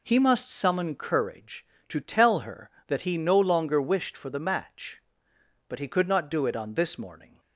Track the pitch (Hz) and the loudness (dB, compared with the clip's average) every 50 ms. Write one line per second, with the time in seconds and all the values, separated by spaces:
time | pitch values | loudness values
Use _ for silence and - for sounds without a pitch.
0 | _ - 233 262 269 262 247 - - - - - - 185 180 180 175 165 143 - | _ 2 2 4 6 4 4 2 2 0 0 2 2 2 2 0 -4 -4 -6 -8
1 | - - 175 139 110 95 82 - _ - - - _ _ _ _ _ _ - 147 | -4 0 0 0 0 -2 -8 -14 _ -16 -18 -18 _ _ _ _ _ _ -6 -6
2 | - - - 220 240 240 208 151 101 110 98 - 101 - _ _ _ _ 143 131 | -6 -2 2 4 4 4 4 0 -4 -8 -14 -14 -18 -20 _ _ _ _ -4 -2
3 | - 185 175 165 160 165 190 202 196 185 175 165 160 147 151 147 135 139 190 180 | -2 -4 -4 -2 2 4 4 4 4 4 2 2 2 2 0 0 2 2 -2 -2
4 | - - - - - 135 127 143 160 185 185 147 - - _ - - - - - | -2 -6 -10 -10 -12 -8 -8 -6 -4 -4 -4 -4 -6 -10 _ -14 -14 -14 -14 -16
5 | _ _ _ _ _ _ _ _ _ _ _ _ _ _ 127 120 143 135 - 185 | _ _ _ _ _ _ _ _ _ _ _ _ _ _ -8 -8 -8 -2 0 0
6 | 185 180 196 185 156 143 160 156 139 123 110 113 107 107 110 160 170 - - - | 0 2 0 0 0 -2 -2 0 0 0 -2 -4 -8 -4 -2 0 2 2 0 -2
7 | 107 90 82 80 82 _ _ _ _ _ _ | -6 -14 -14 -20 -20 _ _ _ _ _ _